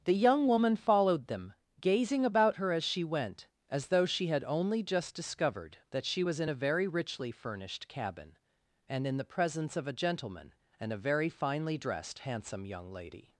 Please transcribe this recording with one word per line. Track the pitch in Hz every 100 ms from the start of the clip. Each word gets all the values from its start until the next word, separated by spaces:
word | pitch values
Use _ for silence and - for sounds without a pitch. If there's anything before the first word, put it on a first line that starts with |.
The | -
young | 196 247 285 277
woman | 233 226 226
followed | - 202 190 165 120
them, | 104 92 - _ _
gazing | 185 202 240 269
about | 254 214 220 208
her | 190
as | 165
she | - 185
went | 165 156 110 90 - _ _
as | 139 131
though | 185 180
she | - 175
had | 147 117
only | 156 190 220
just | 196 180 -
discovered | - - - 151 98 80 - _
that | 135 -
she | 190
was | 180 156
in | 156
a |
very | 135 139 165 190
richly | 165 160 - 123
furnished | - 120 104 95 - -
cabin, | 143 104 80 76 _ _ _ _ _ _
and | 135 135
in | 135
the |
presence | 131 - 170 156 156 170
of | 143
a |
gentleman | 123 175 170 113 87 73 _ _ _
and | 110
a | 107
very | 120 147 160
finely | - 143 147 160 156
dressed, | 127 87 - -
handsome | 139 117 - 98 98
young | 92 90
lady. | 95 85 98 107